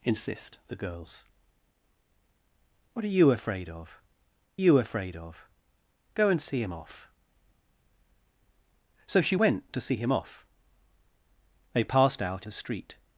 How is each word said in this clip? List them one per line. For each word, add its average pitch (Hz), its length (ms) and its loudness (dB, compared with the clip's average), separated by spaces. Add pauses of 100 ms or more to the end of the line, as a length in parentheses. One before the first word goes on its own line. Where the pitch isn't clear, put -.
insist - 640 -6
the - 80 -12
girls. 87 500 -14 (1700)
"What 220 120 -6
are 208 40 -4
you 180 220 8
afraid 95 380 -4
of 82 320 -16 (560)
you 175 220 6
afraid 95 380 -2
of? 82 320 -16 (640)
Go 214 160 2
and 170 120 2
see 131 200 -4
him 95 120 -4
off." - 360 -14 (2000)
So - 160 4
she 156 140 0
went 180 400 0
to 127 80 -4
see 123 160 -2
him 117 140 -2
off. - 360 -4 (1300)
They 117 100 2
passed 131 380 2
out 95 260 -6
the 107 100 -12
street. - 440 -10 (220)